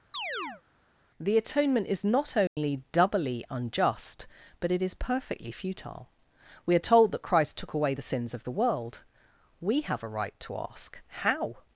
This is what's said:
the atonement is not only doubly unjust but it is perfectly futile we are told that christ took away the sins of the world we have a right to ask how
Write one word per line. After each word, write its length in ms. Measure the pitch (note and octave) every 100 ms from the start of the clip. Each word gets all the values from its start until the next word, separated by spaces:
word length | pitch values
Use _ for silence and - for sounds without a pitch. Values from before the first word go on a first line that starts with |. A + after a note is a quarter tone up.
| _ - F#5+ A#4+ D#4 A#3 _ _ _ _ _ _
the 180 | E3 A3
atonement 480 | - D4 C#4+ B3+ F#3+
is 160 | F#3+
not 320 | G3+ B3 D4 A#3
only 460 | F#3 - D3 C#3 -
doubly 520 | E3+ F3+ F3+ C3+ A#2+ -
unjust 760 | C3 A#2+ - E3 A2 - - - - - -
but 120 | F3
it 100 | F3+
is 120 | F#3
perfectly 580 | - - B3+ - - A#2
futile 560 | - F#3 F#3+ - - B2 _ _ _ - - -
we 100 | F3
are 40 |
told 320 | - A#3 G#3+
that 100 | F3
christ 360 | - E3+ D3+ -
took 160 | -
away 200 | D3+ D3
the 100 | C3
sins 320 | - B2+ A#2+
of 100 | A#2
the 80 | -
world 500 | D3 B3 D3 A#2 - _ _ _ _ _ _
we 220 | F3 C#4
have 200 | D4 C3
a 60 | A2+
right 260 | G#2+ G2+ _
to 160 | - G#2+
ask 420 | G2+ - - - -
how 500 | - G3+ D4+ D#4 A#2 _